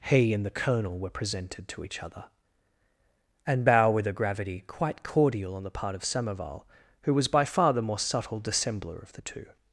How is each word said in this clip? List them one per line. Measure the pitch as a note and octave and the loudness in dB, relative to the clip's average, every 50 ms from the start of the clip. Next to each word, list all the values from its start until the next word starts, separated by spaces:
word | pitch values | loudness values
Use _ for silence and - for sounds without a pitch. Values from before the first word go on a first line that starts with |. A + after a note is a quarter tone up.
He | - - C#3+ C3 A#2+ A2+ G#2+ | 2 4 4 6 6 4 2
and | G#2 G2+ | 0 -2
the | G2 | -2
colonel | - - - C#3+ B2 A2+ G#2+ F#2 F2 F2+ | -4 -2 0 0 2 0 0 -2 -4 -6
were | F#2+ F2+ | -8 -6
presented | - - A2+ G2+ G2+ F#2+ F#2 F#2 - - F#2 - | -6 -6 -4 -4 -4 -6 -6 -8 -12 -14 -12 -14
to | - - E2 | -12 -12 -10
each | - - - | -10 -10 -10
other, | E2+ E2+ - G2 - - _ _ _ _ _ _ _ _ _ _ _ _ _ _ _ _ _ _ _ _ _ _ _ | -12 -12 -14 -16 -18 -18 _ _ _ _ _ _ _ _ _ _ _ _ _ _ _ _ _ _ _ _ _ _ _
and | - C#3 B2+ A#2+ | -2 0 4 6
bow | B2+ A#2+ A2+ A2 A2 | 6 8 8 8 6
with | G#2+ A2 G#2 | 6 4 2
a | G#2 F#2+ | 0 -2
gravity | - A2+ G2+ G2+ G#2 G2+ F#2+ F2+ F#2 _ | 0 -2 -2 -2 -4 -4 -6 -6 -10 _
quite | - - - E3+ D#3 - - - | -16 -4 -4 -2 -2 -2 -6 -12
cordial | - - D#3+ D3+ C#3 A#2 G#2 G2 F#2 F#2+ | 0 4 4 4 4 4 -2 -6 -6 -8
on | F#2+ F#2+ | -8 -10
the | F#2+ | -10
part | _ - - G2+ F#2+ | _ -6 -6 -4 -4
of | F#2 - | -4 -6
Samoval, | - - C3 A#2+ A2 G2 F#2 F2 D2 C#2+ - - _ _ _ _ _ _ _ - | -4 -4 -2 -2 -2 -4 -6 -8 -10 -10 -12 -14 _ _ _ _ _ _ _ 0
who | D3 C#3 | 2 2
was | C#3 C3 | 2 2
by | - - D3 C#3+ | 4 2 2 2
far | - - G3 F3 D#3 C3 | 2 2 4 4 4 4
the | A#2+ | 2
more | A2+ A2 G#2+ G#2 | 0 -2 -2 -2
subtle | - - - B2 - - A#2 A2 | -2 -2 -2 -2 -4 -4 -8 -6
dissembler | G#2+ A2 G#2 - - B2+ A2 G2+ F2 E2+ E2 F#2+ | -4 -4 -2 -2 -2 -2 -4 -4 -8 -8 -10 -12
of | - - - | -14 -16 -18
the | - | -14
two. | - - - - F#2 - - _ _ _ | -14 -12 -12 -12 -16 -16 -20 _ _ _